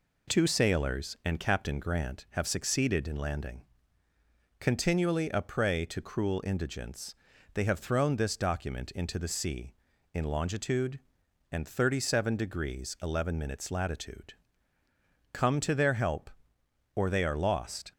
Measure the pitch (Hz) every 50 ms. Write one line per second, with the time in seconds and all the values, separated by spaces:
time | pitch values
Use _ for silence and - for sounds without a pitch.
0 | _ _ _ _ _ - - 185 160 160 - - 120 107 92 78 71 67 64 67
1 | 69 - - _ - 87 82 80 - - 101 92 - - 71 71 - 87 85 85
2 | 73 62 67 - - _ - 87 82 - - 85 - - - - 131 131 101 78
3 | 71 80 76 73 71 73 73 73 69 60 60 64 - _ _ _ _ _ _ _
4 | _ _ _ _ _ _ _ _ _ _ _ _ - - 123 - - 175 170 175
5 | 175 175 165 165 160 - - 101 98 - - - 113 101 87 82 82 - - 92
6 | - - - - 104 98 95 95 - 98 98 87 85 76 - - 60 57 - -
7 | - - - _ _ _ - - - - - 110 107 113 101 - - - 123 123
8 | 143 151 143 107 113 104 - - 101 90 85 85 - 73 65 62 64 - - -
9 | 87 85 - 90 85 80 - - - 87 69 62 60 64 _ _ _ _ _ _
10 | _ _ - 85 80 73 76 76 85 87 104 107 - - 127 127 131 131 135 135
11 | _ _ _ _ _ _ _ _ _ _ - 82 76 - - - 123 127 135 135
12 | - - - 117 107 113 113 107 113 92 - 87 78 67 64 64 65 - - _
13 | 87 82 80 82 80 90 85 80 76 69 65 - - - 90 90 92 90 78 -
14 | - - - - - - - _ _ _ _ _ _ _ _ _ _ _ _ _
15 | _ _ _ _ _ _ - - 127 123 139 147 - - 156 135 147 143 127 110
16 | 120 87 76 - - - - - - _ _ _ _ _ _ _ _ _ _ 107
17 | 98 92 95 98 90 80 73 76 87 104 104 67 60 - - - - - _